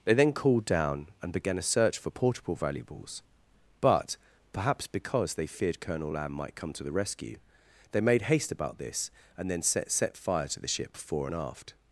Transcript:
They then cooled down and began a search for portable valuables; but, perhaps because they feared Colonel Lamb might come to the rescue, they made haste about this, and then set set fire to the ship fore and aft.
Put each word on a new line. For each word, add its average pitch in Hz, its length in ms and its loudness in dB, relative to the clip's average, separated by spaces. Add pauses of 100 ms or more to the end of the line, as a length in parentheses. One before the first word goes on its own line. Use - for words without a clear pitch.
They 110 100 4
then 143 200 6
cooled 123 320 4
down 76 440 0 (120)
and 87 100 -4
began 92 260 -2
a 92 100 -2
search 113 320 4
for - 100 -4
portable 120 460 0
valuables; - 680 -6 (600)
but, 117 360 4 (340)
perhaps 113 360 -2
because 101 480 -2
they 82 100 -2
feared 85 340 -2
Colonel 78 340 -4
Lamb 76 200 -4
might 73 240 -8
come 82 160 -8
to 69 120 -10
the 73 140 -4
rescue, - 400 -6 (540)
they 104 80 2
made 120 240 6
haste 151 260 2
about - 280 -6
this, - 340 -8 (240)
and 92 140 -4
then 87 120 -2
set - 300 0
set - 240 0
fire 82 320 0
to - 140 -8
the - 120 -4
ship - 220 -6
fore 71 320 -4
and 78 80 -4
aft. 73 400 -8 (180)